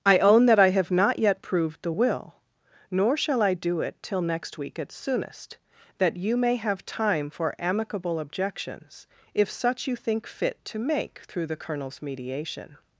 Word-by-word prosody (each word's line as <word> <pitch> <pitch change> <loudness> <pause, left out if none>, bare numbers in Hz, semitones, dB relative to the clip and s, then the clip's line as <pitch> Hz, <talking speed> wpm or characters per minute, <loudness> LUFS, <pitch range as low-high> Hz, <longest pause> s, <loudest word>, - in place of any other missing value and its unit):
I 195 -2 +9
own 220 +6 +8
that 225 -2 +8
I 195 -2 +9
have 190 -2 +1
not 185 +3 +3
yet 200 -3 +3
proved 160 -4 -2
the 170 - -1
will; 235 +10 0 0.5
nor 200 +9 +3
shall 285 -6 +1
I 195 -3 +4
do 175 -2 -2
it - - -4
till 190 -4 -3
next 165 -2 -4
week 145 +3 -8
at 155 - -6
soonest, 265 -2 -5 0.4
that 180 -2 +2
you 215 +6 0
may 245 0 +3
have 205 -4 -3
time 190 -10 0
for 160 +1 -3
amicable 180 -2 -2
objections, 190 +7 -6 0.3
if 210 -1 +3
such 245 +2 -1
you 250 - 0
think 225 -1 -3
fit - - -4
to 215 - -7
make 290 +5 -2
through 170 -2 -4
the 160 0 -4
Colonel's 145 -4 -7
mediation. 135 +2 -7
190 Hz, 180 wpm, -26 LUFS, 165-220 Hz, 0.5 s, I